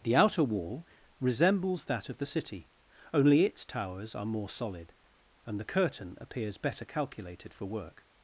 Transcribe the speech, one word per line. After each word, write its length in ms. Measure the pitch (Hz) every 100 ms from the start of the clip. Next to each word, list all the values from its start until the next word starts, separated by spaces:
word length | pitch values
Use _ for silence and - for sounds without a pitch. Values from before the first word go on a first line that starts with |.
The 120 | 117
outer 280 | 123 208 -
wall 440 | 135 104 85 131 - - - _
resembles 680 | 127 117 175 196 185 175
that 240 | - 117 -
of 80 | 123
the 80 |
city, 460 | 139 165 - 92 - _ _ - -
only 300 | 151 143 147
its 220 | 190 -
towers 500 | - 123 95 92 107
are 100 | -
more 240 | 107 110 101
solid, 440 | - 113 90 82 _ _ _ _ _
and 140 | - 104
the 60 |
curtain 520 | - 190 175 - 90 -
appears 380 | - 127 107 98
better 280 | 147 - 117
calculated 680 | 156 139 - 90 87 -
for 140 | - 98
work. 400 | 107 80 - _ _